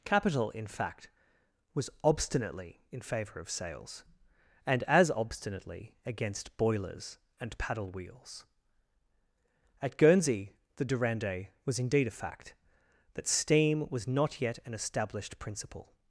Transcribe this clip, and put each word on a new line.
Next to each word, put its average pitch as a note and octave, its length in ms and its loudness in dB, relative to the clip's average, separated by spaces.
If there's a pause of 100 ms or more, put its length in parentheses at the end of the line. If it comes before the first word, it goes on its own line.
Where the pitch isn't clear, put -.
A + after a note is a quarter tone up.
Capital, D#3+ 480 2
in A2 160 -8
fact, - 420 -6 (640)
was C#3 160 -2 (140)
obstinately G2+ 800 0 (100)
in B2+ 100 -10
favour A2 380 -4
of E2 100 -12
sails, - 540 -8 (640)
and B2+ 180 2
as D#3+ 260 8
obstinately G2+ 880 -6 (100)
against A2 520 -6
boilers A2 600 0 (220)
and A2+ 180 -10
paddle A2 320 -4
wheels. - 560 -12 (1400)
At C#3 160 -4
Guernsey, D3+ 560 6 (220)
the C#3+ 100 -2
Durande A2+ 640 -2 (180)
was B2 140 -2
indeed B2+ 280 2
a G#2+ 40 -4
fact, - 440 -10 (580)
that - 140 -6
steam D3+ 640 4
was B2 180 -4
not C#3 340 0
yet A#2 240 -2
an A#2+ 80 -10
established G#2+ 680 -6
principle. - 540 -12 (180)